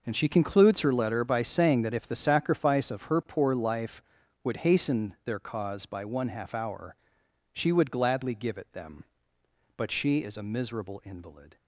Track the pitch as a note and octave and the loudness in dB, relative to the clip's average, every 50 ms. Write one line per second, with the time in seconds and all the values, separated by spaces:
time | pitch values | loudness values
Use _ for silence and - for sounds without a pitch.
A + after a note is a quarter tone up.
0 | _ B2 A2 - - - - F3+ D#3 - - G3+ G3 G#3+ G#3 - - C#3+ B2+ B2 | _ -4 -2 -2 -2 4 4 4 4 6 6 8 8 8 6 4 0 0 2 2
1 | A2+ A2 A2+ A#2 A#2+ B2 C3 A#2+ A#2+ - - - E3+ E3 C#3+ A#2+ A2+ A2+ A#2 A2+ | 0 0 0 -2 0 0 0 0 0 0 2 2 4 4 4 4 2 0 -2 -4
2 | - - B2 - - D3+ D3 C#3+ - - D3+ - - D3 C#3 C#3 - - A#2+ G2+ | -6 -6 -6 -2 2 2 2 2 2 0 -2 0 2 2 2 2 0 -4 -8 -10
3 | - - D#3 E3 - - - D#3 C#3+ C3 C3 B2 A2+ A2+ A2+ A#2 A2+ A2+ - - | -4 -2 -2 -2 -2 -2 0 0 2 2 2 0 0 -2 -2 -2 -6 -8 -10 -18
4 | _ _ _ _ _ _ _ _ _ B2+ A2 - - E3 F3+ F3 - - C3 A2 | _ _ _ _ _ _ _ _ _ -4 -4 0 4 4 4 4 4 2 0 0
5 | G#2+ G2+ - _ _ - A2 G2+ _ - - A2 G2+ G2+ G2+ G2+ - - - G2 | 0 -4 -8 _ _ -6 -6 -6 _ -8 -6 -4 -4 -4 -6 -8 -10 -8 -8 -8
6 | G2+ G#2+ A#2+ C3 B2+ A#2 F#2+ A#2 G2 - - A2+ A2+ A2 F#2+ - F2 F#2 - _ | -8 -6 -4 -4 -4 -4 -4 -8 -10 -8 -6 -6 -6 -6 -8 -10 -14 -16 -18 _
7 | _ _ _ _ _ _ _ _ _ _ _ - - E3+ F3 F3 D#3+ C3+ - B2 | _ _ _ _ _ _ _ _ _ _ _ -2 0 2 4 4 2 2 2 0
8 | B2 B2 C3 C3 C3 B2+ A#2+ G#2 A#2+ A#2 G2+ G2 - _ _ F#2 E2+ D#2 D2+ D2+ | 2 2 2 0 -2 -6 -6 -4 -6 -6 -6 -6 -14 _ _ -14 -14 -14 -16 -18
9 | - _ _ _ _ _ _ _ _ _ _ _ _ _ _ - A2+ - - - | -20 _ _ _ _ _ _ _ _ _ _ _ _ _ _ -6 -6 -4 -4 -2
10 | - C#3+ C#3+ D3 - G#2 G2+ A2 G#2 G#2 A2 B2 B2+ G#2+ A#2 A2+ G2 G2 G2 G2 | 0 2 0 0 -2 -4 -10 -10 -8 -6 -4 -4 -4 -4 -6 -8 -8 -8 -12 -12
11 | _ F#2+ G2 F2+ E2+ E2+ D2+ D2 C#2+ D2 - _ _ | _ -14 -14 -14 -14 -18 -20 -20 -20 -20 -20 _ _